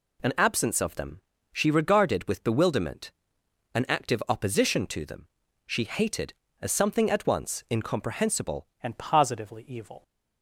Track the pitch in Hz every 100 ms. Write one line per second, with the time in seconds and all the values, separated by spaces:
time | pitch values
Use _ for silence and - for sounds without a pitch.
0 | _ _ 127 147 214 - 120 - 85 -
1 | 71 76 _ _ _ - 156 151 156 202
2 | 185 98 - - - 117 180 131 78 -
3 | - _ _ _ _ _ _ 113 127 -
4 | - 113 - 113 101 120 254 - 95 85
5 | 73 - - _ _ _ - - 113 -
6 | 220 - 76 - _ _ - - 202 226
7 | 220 208 - 92 - - - 113 - 113
8 | 117 - 220 - - 71 _ _ 123 -
9 | - 156 135 113 107 110 - 120 104 127
10 | _ _ _ _